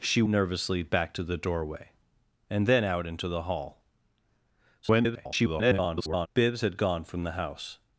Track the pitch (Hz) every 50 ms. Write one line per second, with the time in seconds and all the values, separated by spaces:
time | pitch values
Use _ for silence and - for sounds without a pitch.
0 | - - - 120 113 107 107 104 98 87 92 90 - - 95 90 82 - - 90
1 | 85 - - - 87 82 87 80 - 92 85 82 80 76 76 - - - _ _
2 | _ _ _ _ _ _ _ _ _ _ 107 104 104 104 127 123 107 95 90 87
3 | 85 85 82 85 - 90 85 82 80 90 90 78 69 - - _ _ _ _ _
4 | _ _ _ _ _ _ _ _ _ _ _ _ _ _ _ _ - - 110 113
5 | 120 113 117 - - - - - 120 98 80 80 - - - 92 90 87 82 85
6 | - 80 82 90 85 - _ 123 117 120 120 113 113 101 87 95 104 92 87 85
7 | 85 - - 87 85 82 80 92 87 76 71 - - - - _ _ _ _